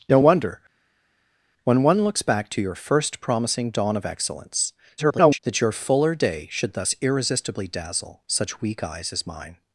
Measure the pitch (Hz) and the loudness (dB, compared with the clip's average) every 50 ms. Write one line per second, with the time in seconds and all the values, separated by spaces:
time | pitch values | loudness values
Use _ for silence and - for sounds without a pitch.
0 | _ - 139 135 139 151 180 170 - 90 - - _ _ _ _ _ _ _ _ | _ 6 4 8 8 8 6 6 0 -4 -8 -10 _ _ _ _ _ _ _ _
1 | _ _ _ _ _ _ _ _ _ _ _ _ _ 127 120 131 131 151 180 208 | _ _ _ _ _ _ _ _ _ _ _ _ _ 2 4 6 6 4 4 4
2 | 208 208 202 - - - 113 104 107 _ - - 98 95 87 - - - 139 151 | 2 0 -2 -2 -2 0 -2 -2 -2 _ -4 -4 -4 -4 -6 -10 -2 2 2 2
3 | 147 - - - - - 120 113 117 113 - - 120 120 107 113 101 104 107 104 | 2 -2 -8 -8 -4 -2 -2 0 0 -2 -2 -4 -4 -2 -2 0 0 0 0 -2
4 | 87 85 82 - - - 76 71 - - - - - - _ _ _ _ _ - | -4 -6 -6 -6 -6 -8 -8 -10 -14 -8 -6 -4 -4 -4 _ _ _ _ _ 0
5 | 147 151 - 156 180 151 139 - _ 123 104 - 120 110 107 - - - 135 135 | 0 0 4 6 6 6 6 4 _ -4 -2 0 0 0 -2 -4 -2 0 2 2
6 | 151 160 165 151 143 104 82 78 82 - - - - 101 - 104 92 - - _ | 2 0 0 0 -2 -2 -2 -6 -12 -10 -6 -6 -6 -4 -4 -4 -4 -4 -4 _
7 | 135 131 139 139 123 - 135 - _ - 104 - 98 90 - 87 82 82 82 - | -2 -2 -2 0 -2 -2 -2 -4 _ -6 -6 -6 -8 -6 -8 -10 -8 -6 -6 -6
8 | 82 82 82 _ _ - - - - - - - - 107 110 - - 82 78 85 | -8 -8 -18 _ _ -6 -2 -2 -2 -4 -4 -6 -4 -4 -4 -4 -6 -8 -8 -8
9 | 82 - 95 90 - 90 80 76 73 80 87 _ _ _ | -10 -6 -6 -6 -8 -8 -12 -12 -14 -16 -18 _ _ _